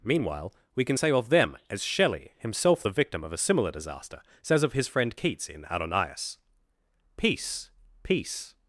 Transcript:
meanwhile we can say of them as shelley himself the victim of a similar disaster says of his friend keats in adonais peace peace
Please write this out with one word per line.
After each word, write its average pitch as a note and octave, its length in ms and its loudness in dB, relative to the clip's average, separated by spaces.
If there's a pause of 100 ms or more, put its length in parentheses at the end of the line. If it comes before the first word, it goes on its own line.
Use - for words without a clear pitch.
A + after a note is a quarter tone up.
meanwhile F#2 500 -2 (220)
we C3 100 2
can C#3 120 2
say D3+ 160 2
of B2 180 2
them B2 280 4 (140)
as G2+ 120 -6
shelley B2 560 0
himself D#3+ 440 2
the - 80 0
victim G2 340 0
of D#2+ 100 -8
a E2+ 40 -6
similar A#2 340 2
disaster D2+ 500 -12 (220)
says D3+ 200 4
of C#3+ 100 0
his C3+ 140 0
friend A#2+ 280 -2
keats - 340 -4
in D2+ 160 -14
adonais E2+ 720 -4 (800)
peace - 540 -2 (320)
peace - 520 -4 (140)